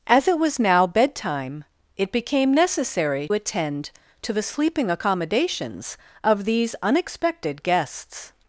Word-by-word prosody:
As 250 +7 +6
it 360 -4 +3
was 315 -4 0
now 185 -4 +5
bedtime 150 - -1 0.3
it 195 -1 -2
became 270 +3 +1
necessary 185 - +1
attend 160 -9 -3 0.3
to 230 - -4
the 215 0 -1
sleeping 295 - -1
accommodations 195 - -2 0.3
of 215 -2 +3
these 230 +1 0
unexpected 330 - -1
guests. 175 -6 -3
215 Hz, 120 wpm, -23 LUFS, 175-280 Hz, 0.3 s, As